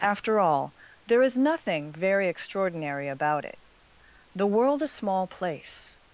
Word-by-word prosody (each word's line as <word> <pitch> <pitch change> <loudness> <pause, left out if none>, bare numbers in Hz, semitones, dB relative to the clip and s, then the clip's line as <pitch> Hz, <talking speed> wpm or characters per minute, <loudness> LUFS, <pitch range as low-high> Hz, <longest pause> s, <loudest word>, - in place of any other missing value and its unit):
"After 205 +2 +2
all, 155 -8 +2 0.3
there 235 +1 +5
is 260 -1 +3
nothing 260 - 0
very 190 +4 +1
extraordinary 165 -5 -3
about 145 +1 -1
it. - - -13 0.7
The 195 +2 0
world 255 +9 +3
a 310 - 0
small 190 -7 -1
place." 175 -6 -5
190 Hz, 135 wpm, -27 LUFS, 155-220 Hz, 0.7 s, there